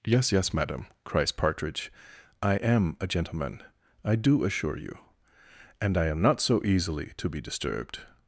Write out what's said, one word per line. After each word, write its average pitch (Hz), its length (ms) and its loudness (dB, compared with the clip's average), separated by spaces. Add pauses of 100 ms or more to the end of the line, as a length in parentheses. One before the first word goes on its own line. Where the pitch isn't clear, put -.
"Yes, 123 260 2
yes, 95 220 2
madam," 73 340 -4 (160)
cries - 280 0
Partridge, - 600 -4 (500)
"I 98 140 2
am 101 480 2
a 95 60 -2
gentleman, 78 560 -4 (420)
I 107 100 4
do 113 300 4
assure 85 320 -2
you, - 200 -12 (840)
and 95 160 2
I 82 100 2
am 78 140 0
not 120 200 4
so - 240 2
easily 85 520 0
to - 120 -4
be 76 120 -6
disturbed. - 600 -6 (260)